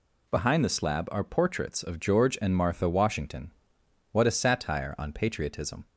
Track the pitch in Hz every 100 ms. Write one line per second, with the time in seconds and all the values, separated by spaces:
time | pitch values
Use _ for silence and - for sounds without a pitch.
0 | _ _ _ - 117 160 104 - 80 76
1 | 85 104 - - 180 - 78 - - 82
2 | - 104 131 - 98 92 87 82 90 90
3 | 107 - 73 80 80 _ _ _ _ _
4 | _ 104 117 - 127 127 - 73 69 -
5 | 73 - 110 - 73 - 76 80 -